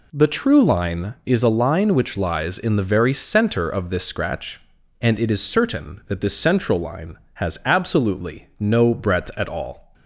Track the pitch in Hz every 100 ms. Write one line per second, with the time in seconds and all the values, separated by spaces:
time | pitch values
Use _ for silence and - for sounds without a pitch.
0 | _ 143 151 - 269 294 202 90 87 85
1 | 92 - - 120 117 110 127 165 208 156
2 | 120 98 90 80 80 92 110 104 95 104
3 | 120 139 - 214 226 - 82 98 90 90
4 | - - 80 62 - - _ _ _ _
5 | 117 104 110 104 - - 233 85 71 92
6 | - 98 101 - 160 185 - 92 78 82
7 | 80 - _ - 85 - 127 180 175 165
8 | 113 80 80 - - _ 104 117 120 113
9 | 107 90 - - 85 82 62 - _ _